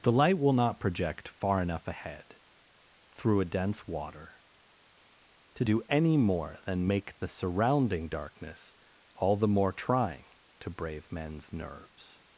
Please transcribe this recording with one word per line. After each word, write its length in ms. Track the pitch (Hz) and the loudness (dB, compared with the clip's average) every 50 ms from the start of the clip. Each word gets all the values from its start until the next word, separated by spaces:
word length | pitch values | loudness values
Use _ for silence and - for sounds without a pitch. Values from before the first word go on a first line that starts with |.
| - | 4
The 80 | 123 | 4
light 280 | 117 127 147 175 196 170 | 6 6 6 6 4 4
will 140 | 139 139 135 | 4 4 6
not 260 | 123 120 117 104 - | 6 4 2 0 0
project 480 | - 101 87 90 90 80 78 - - | -2 -2 0 0 -2 -2 -2 -6 -12
far 340 | - - - - 98 98 95 | -16 -10 -2 0 2 2 2
enough 260 | 90 87 82 80 - | 2 0 -2 -4 -6
ahead, 500 | - 82 - - - 73 - - - - - - - - - - - _ - - - - - - | -8 -10 -8 -10 -12 -12 -12 -18 -20 -20 -20 -20 -20 -20 -20 -20 -20 _ -20 -20 -20 -20 -20 -20
through 320 | - - - - 113 104 98 | -20 -18 -2 2 2 4 4
a 60 | 95 | 2
dense 420 | 87 - 92 92 101 104 - - | 0 -2 -2 -2 -2 -4 -4 -6
water, 500 | - 85 76 76 76 76 76 80 - - - - - - - - - - - - - - - - - - - - - - - - - - | -8 -6 -6 -6 -8 -12 -16 -18 -18 -20 -20 -20 -20 -20 -20 -20 -20 -20 -20 -20 -20 -20 -20 -20 -20 -20 -20 -20 -20 -20 -20 -20 -20 -4
to 100 | - | -2
do 220 | 123 110 107 113 - - | 2 2 2 0 0 0
any 280 | 143 147 165 165 160 | 2 2 4 4 4
more 420 | 151 120 101 92 85 78 78 78 - - | 4 4 4 2 0 -2 -6 -10 -10 -6
than 260 | - 92 90 90 | -4 -2 0 2
make 320 | 92 98 101 - - - - | 2 0 0 -2 -6 -10 -8
the 80 | - | -8
surrounding 800 | 92 - - - 92 87 95 110 123 143 147 131 107 95 82 80 | -8 -6 -4 -4 -2 0 2 2 2 4 2 2 0 -2 -4 -4
darkness 680 | 80 82 78 73 69 - - 76 80 - - - - - - - - - - - - - | -6 -6 -8 -8 -10 -12 -14 -14 -14 -12 -14 -18 -20 -20 -20 -20 -20 -20 -20 -20 -20 -6
all 220 | - - 95 104 | -2 0 0 2
the 100 | 101 110 | 2 2
more 260 | 104 101 98 98 95 | 2 4 4 2 2
trying 520 | 92 - - - 123 127 117 92 71 65 - - - - _ - - | 0 -4 -2 0 2 2 2 -2 -4 -10 -16 -20 -20 -20 _ -20 -20
to 120 | _ - - | _ -12 -10
brave 400 | 87 - 85 80 78 76 - - | -8 -6 -8 -8 -8 -10 -10 -10
men's 400 | 92 82 80 78 78 76 - - | -10 -8 -8 -8 -10 -10 -10 -10
nerves. 720 | - 80 78 - - - - - - - - - - - - - - | -10 -10 -10 -10 -12 -16 -18 -20 -20 -20 -20 -20 -20 -20 -20 -20 -20